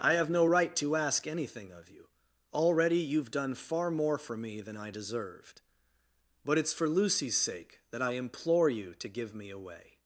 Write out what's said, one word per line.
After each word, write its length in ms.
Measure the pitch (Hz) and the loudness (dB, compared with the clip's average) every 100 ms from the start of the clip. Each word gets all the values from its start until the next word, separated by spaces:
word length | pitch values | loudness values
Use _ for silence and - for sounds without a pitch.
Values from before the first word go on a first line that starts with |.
'I 100 | 143 | 4
have 160 | 170 156 | 2 2
no 160 | 170 165 | 4 6
right 280 | 175 170 - | 6 4 0
to 180 | 147 156 | 0 0
ask 320 | 147 - - | 0 -2 -2
anything 460 | 170 131 117 98 | -6 -6 -8 -14
of 160 | 87 82 | -16 -18
you. 180 | 85 - _ _ _ _ | -20 -20 _ _ _ _
Already 460 | 147 165 165 170 170 | 2 4 4 4 2
you've 320 | 156 151 123 | 2 0 0
done 220 | 143 135 | -2 -2
far 380 | 123 - 160 175 | -4 -4 -2 0
more 260 | 156 151 143 | 0 0 0
for 200 | - 113 | -4 -8
me 240 | 113 107 | -6 -8
than 160 | 104 107 | -10 -10
I 140 | 104 | -8
deserved. 760 | 104 101 117 98 82 - - _ _ _ _ _ _ _ _ | -8 -6 -6 -6 -12 -20 -20 _ _ _ _ _ _ _ _
But 140 | 139 156 | 0 2
it's 120 | 151 | 2
for 160 | - 160 | 0 2
Lucy's 480 | 170 202 - 131 | 4 4 2 0
sake 460 | 107 - 90 82 - _ | 0 -2 -4 -14 -20 _
that 120 | 117 | -4
I 80 | 127 | -2
implore 580 | 127 127 - 160 170 160 | -2 -6 -6 2 4 4
you 240 | 113 92 | 2 -6
to 160 | 85 110 | -10 -8
give 240 | 107 113 | -6 -6
me 160 | 107 101 | -8 -12
away.' 440 | 98 92 82 - _ | -12 -12 -14 -20 _